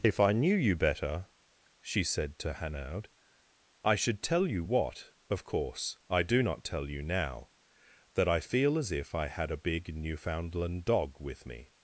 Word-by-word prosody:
"If 110 -3 +4
I 100 -1 +8
knew 145 - +5
you 115 - +4
better," 80 +2 0 0.5
she - - 0
said 75 +1 -1
to - - -3
Hanaud, 75 +4 -6 0.8
"I 110 0 +6
should 105 +1 0
tell 175 +3 +3
you 95 - -1
what, 85 - 0 0.2
of - - -1
course, - - -3
I 90 -1 +4
do 120 +9 +4
not 120 - -1
tell 70 0 -4
you 70 0 -6
now 75 -6 -2 0.6
that - - +3
I 85 -1 +4
feel 140 - +3
as 140 - -1
if 70 -3 -4
I - - -1
had - - -4
a - - -2
big 85 +1 -3
Newfoundland 85 +2 -4
dog 70 0 +2
with 70 -2 -10
me." 60 0 -13
85 Hz, 180 wpm, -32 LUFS, 75-105 Hz, 0.8 s, I